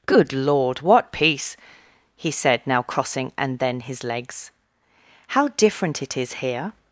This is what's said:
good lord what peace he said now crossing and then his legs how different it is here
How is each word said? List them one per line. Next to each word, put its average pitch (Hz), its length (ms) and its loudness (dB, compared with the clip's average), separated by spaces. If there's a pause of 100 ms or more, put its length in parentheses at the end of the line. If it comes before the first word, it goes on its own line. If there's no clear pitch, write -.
good 196 260 4
lord 135 480 0
what 196 300 4
peace 151 440 -2 (600)
he 160 160 -4
said - 340 0
now 127 160 0
crossing - 540 -6
and 131 220 -4
then 127 240 -4
his 127 200 -10
legs 123 480 -8 (840)
how 285 140 4
different 190 560 2
it - 120 -10
is 127 180 -4
here 135 400 -4 (180)